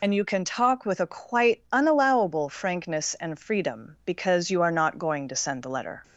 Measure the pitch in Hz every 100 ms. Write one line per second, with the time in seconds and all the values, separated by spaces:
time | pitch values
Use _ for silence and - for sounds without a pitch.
0 | 202 202 208 190 180 - 247 254 214 185
1 | 175 - - 240 240 - _ 247 311 294
2 | 269 254 190 156 143 - 190 180 170 156
3 | 151 - 165 156 - 214 147 113 - -
4 | - 175 190 180 175 180 170 165 156 -
5 | 165 147 135 131 - 131 127 131 82 -
6 | -